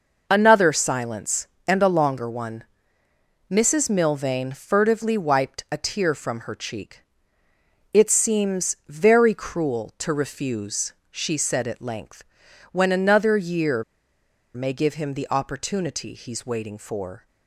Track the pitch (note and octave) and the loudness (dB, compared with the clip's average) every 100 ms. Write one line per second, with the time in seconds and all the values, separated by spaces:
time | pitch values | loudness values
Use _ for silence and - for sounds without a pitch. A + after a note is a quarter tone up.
0 | _ _ _ G3+ A3 G#3+ F3 C#3 - B2+ | _ _ _ 4 8 8 6 2 -2 -2
1 | A#2+ G#2+ - - - _ - F#3+ F#3+ E3+ | -4 -8 -6 -6 -8 _ -2 2 4 4
2 | C#3+ C3 A#2 A#2+ A2+ A2+ - _ _ _ | 0 -2 -8 -6 -8 -10 -18 _ _ _
3 | _ _ _ _ _ F#3+ A3+ D#4 C4+ G3 | _ _ _ _ _ 0 2 0 0 2
4 | D#3+ C#3+ C3+ B2+ C3 C3+ - G3+ G#3+ A3 | 2 0 -2 -4 -6 -10 0 2 2 0
5 | A3 A3 D3+ C3+ C3+ - - D3+ - - | -2 -2 2 2 0 -8 -10 -8 -6 -2
6 | F3 C#3+ C3+ A#2 A#2 G#2+ - A2 F2+ - | -2 -2 -6 -8 -10 -10 -10 -10 -12 -20
7 | _ _ _ _ _ _ _ _ _ G3+ | _ _ _ _ _ _ _ _ _ 4
8 | G#3 - - G#3+ G3+ F#3+ F3 - - D3+ | 6 2 2 0 0 -2 -4 -6 -12 2
9 | G3+ A#3 A#3 G3+ - F3 D3+ A#2 G#2+ _ | 6 8 6 2 -6 -2 -2 -2 -6 _
10 | - D3 C#3 - C#3 A2 G2+ - - _ | -4 -2 -4 -4 -4 -4 -4 -6 -6 _
11 | _ - - D3+ - C3+ A#2 - B2 A2 | _ -8 -4 -2 -2 -2 -4 -8 -8 -10
12 | C#2+ - - _ _ - - F3+ F#3 F#3 | -12 -20 -20 _ _ -20 -8 0 2 2
13 | F#3+ G#3 A3 G#3+ E3+ E3+ D#3 A#2 A2+ _ | 4 4 4 0 -2 -2 0 -2 -6 _
14 | _ _ _ _ _ A#2+ C3 C3 D3+ D3 | _ _ _ _ _ -8 -6 -2 -2 -2
15 | D3 C#3 C3+ C3+ C3+ C#3 - G3 E3 - | -8 -6 -4 -4 -4 -10 -6 -4 -6 -8
16 | A2 A2 - A2+ B2+ A#2 A2 G#2+ - G#2+ | -12 -14 -12 -12 -6 -8 -8 -14 -10 -8
17 | F#2 F#2+ _ _ | -8 -12 _ _